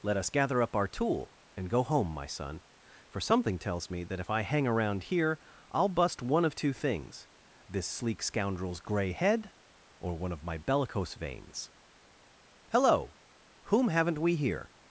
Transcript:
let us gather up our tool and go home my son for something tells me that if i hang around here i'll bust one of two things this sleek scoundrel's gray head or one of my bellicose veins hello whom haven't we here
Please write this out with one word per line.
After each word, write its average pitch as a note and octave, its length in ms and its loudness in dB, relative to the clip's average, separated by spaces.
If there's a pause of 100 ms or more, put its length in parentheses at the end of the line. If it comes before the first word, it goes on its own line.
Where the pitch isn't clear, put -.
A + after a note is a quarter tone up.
let G#2 140 2
us F#2 120 -2
gather C3+ 320 2
up A#2 140 0
our G2+ 120 2
tool F#3+ 480 -2 (200)
and F#2 140 -6
go A#2+ 140 4
home B2 240 2
my D2 180 -6
son D2+ 360 -8 (460)
for - 140 -8
something G#3+ 380 2
tells F2+ 300 -4
me F2 160 -6
that F2+ 140 -6
if F2 100 -6
i A2 120 0
hang C#3+ 240 0
around G#2+ 380 2
here D#3+ 360 0 (320)
i'll F3 180 2
bust F3 320 0
one D3 240 2
of D#3 100 0
two C#3+ 180 0
things - 540 -4 (420)
this F#2 180 -2
sleek A#2 340 -4
scoundrel's F#2 580 -2
gray G2+ 320 0
head G#3 400 0 (480)
or F2 180 -4
one F2+ 140 -2
of D#2 120 -6
my E2 140 -4
bellicose B2 580 -2
veins B1 540 -10 (1040)
hello A3 440 4 (480)
whom A#3+ 260 4
haven't E3 300 2
we E3+ 160 4
here A#2 380 -2 (160)